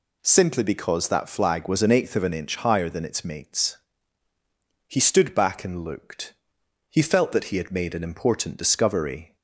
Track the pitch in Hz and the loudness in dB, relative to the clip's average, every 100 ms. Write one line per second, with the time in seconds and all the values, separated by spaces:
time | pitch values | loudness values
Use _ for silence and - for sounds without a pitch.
0 | _ _ - - 175 - 104 101 - 85 | _ _ 4 4 4 2 -2 -2 0 -2
1 | - 87 - - 92 85 82 95 107 123 | 0 -2 -2 0 0 0 -2 2 4 4
2 | 123 110 90 82 76 - 120 104 85 85 | 2 -2 -2 -4 -8 -4 0 0 0 -4
3 | 82 - 87 76 71 - - - _ _ | -6 -6 -8 -10 -10 -4 -4 -6 _ _
4 | _ _ _ _ _ _ _ _ _ 135 | _ _ _ _ _ _ _ _ _ 0
5 | - 190 151 - 95 - 95 87 82 76 | 4 4 4 2 0 0 -8 -6 -6 -10
6 | _ - - _ _ _ _ _ _ 160 | _ -14 -14 _ _ _ _ _ _ 0
7 | 147 190 170 107 - 95 87 92 87 85 | 4 2 2 0 -2 -6 -4 -4 -4 -4
8 | 85 82 123 110 82 71 - - 110 90 | -8 -2 0 0 -4 -4 -2 2 2 2
9 | 73 67 85 _ | -4 -8 -14 _